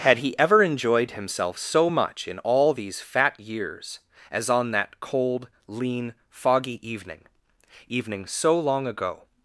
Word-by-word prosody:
Had 120 - +7
he 130 0 -3
ever 210 +8 +8
enjoyed 125 - +1
himself 95 -3 -5
so 160 +1 +3
much 170 -1 -1
in - - -9
all 140 +6 +4
these 100 -7 -8
fat - - +1
years 110 +1 -8 0.3
as - - -2
on 120 -1 +2
that 100 -2 -1
cold, 125 -2 -2 0.2
lean, 120 +2 -5
foggy 125 -3 0
evening 105 -5 -10 0.7
evening 110 -6 -5
so 160 - +2
long 135 -3 0
ago 100 -6 -6
125 Hz, 145 wpm, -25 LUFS, 110-135 Hz, 0.7 s, ever